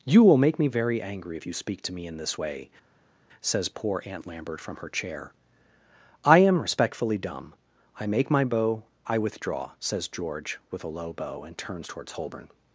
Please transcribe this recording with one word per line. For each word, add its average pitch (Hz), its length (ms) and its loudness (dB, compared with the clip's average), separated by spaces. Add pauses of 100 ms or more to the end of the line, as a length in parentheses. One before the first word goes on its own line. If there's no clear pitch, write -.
"You 190 200 8
will 180 140 10
make 143 200 4
me 151 100 2
very 117 320 0
angry 90 380 -8
if 76 100 -10
you 87 60 -6
speak - 300 -6
to - 100 -10
me 87 160 -8
in 82 80 -8
this 80 240 -6
way," 73 320 -8 (720)
says 95 260 -2
poor 98 380 -4
Aunt 95 200 -10
Lambert 80 360 -10
from 82 160 -12
her 85 100 -12
chair. 76 460 -10 (920)
"I 151 160 10
am 185 220 6
respectfully 110 560 0
dumb. 76 360 -10 (460)
I 107 80 -4
make 113 240 0
my 139 140 2
bow. 113 380 0 (220)
I 113 120 0
withdraw," 87 600 -4
says - 300 -6
George, 78 520 -8 (120)
with - 140 -8
a 80 100 -6
low 85 160 -6
bow, 71 320 -8
and 82 140 -14
turns 87 320 -10
towards - 240 -12
Holborn. - 380 -10 (240)